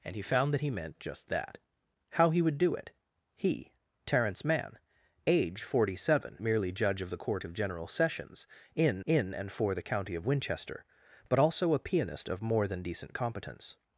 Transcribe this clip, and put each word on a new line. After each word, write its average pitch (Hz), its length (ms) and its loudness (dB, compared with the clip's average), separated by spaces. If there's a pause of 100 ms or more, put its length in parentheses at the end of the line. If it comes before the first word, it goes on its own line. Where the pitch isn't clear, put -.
And 98 120 -8
he 107 60 -4
found 135 320 2
that 139 80 0
he 147 80 -2
meant 80 300 -6
just - 300 -10
that: - 280 -4 (540)
how 170 200 6
he 170 100 4
would 156 160 2
do 165 160 4
it, - 180 -8 (440)
he, - 380 -2 (320)
Terence 117 380 0
Mann, - 360 -2 (480)
age 110 340 2
forty 104 340 2
seven, - 460 0
merely 107 300 2
Judge 98 300 2
of 90 80 -4
the 90 80 -4
Court 101 260 -2
of 85 100 -8
General 92 340 -4
Sessions - 580 -2 (300)
in 110 300 2
in 120 280 2
and 98 180 -6
for 101 240 0
the 90 80 -4
County 98 320 -4
of 85 100 -4
Winchester, - 600 -2 (440)
but - 100 4
also 165 340 4
a 139 60 2
pianist 98 500 -2
of 92 120 -4
more 110 260 2
than 92 140 -4
decent 87 320 -8
competence. - 640 -8 (200)